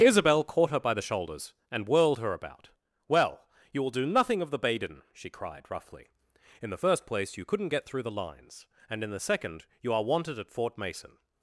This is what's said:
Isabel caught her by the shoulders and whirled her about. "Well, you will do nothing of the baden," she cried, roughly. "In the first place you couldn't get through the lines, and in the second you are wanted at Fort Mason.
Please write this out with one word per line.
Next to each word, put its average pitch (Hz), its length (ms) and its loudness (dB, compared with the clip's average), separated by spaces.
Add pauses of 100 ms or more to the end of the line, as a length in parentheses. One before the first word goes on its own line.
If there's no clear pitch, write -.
Isabel 170 420 8
caught 165 280 2
her 143 80 0
by 117 160 0
the 104 60 0
shoulders 85 520 -6 (160)
and 110 180 -4
whirled 151 300 4
her 113 160 -4
about. 78 360 -12 (380)
"Well, 143 380 2 (260)
you 139 120 -2
will 131 80 -2
do 127 160 -2
nothing 226 340 2
of 160 80 -4
the 139 80 -4
baden," 107 460 -2 (100)
she - 160 -14
cried, 76 400 -12
roughly. 80 380 -10 (520)
"In 110 120 -8
the 92 140 -6
first 180 220 2
place 101 320 -4
you 101 60 -10
couldn't 202 320 -2
get 143 100 -4
through 131 180 -6
the 107 160 -4
lines, 78 460 -12 (240)
and 110 140 -6
in 107 80 -6
the 98 80 -6
second 92 480 -4 (140)
you 120 100 -4
are 110 140 0
wanted 156 340 -2
at 101 120 -12
Fort 117 260 -4
Mason. - 400 -10 (260)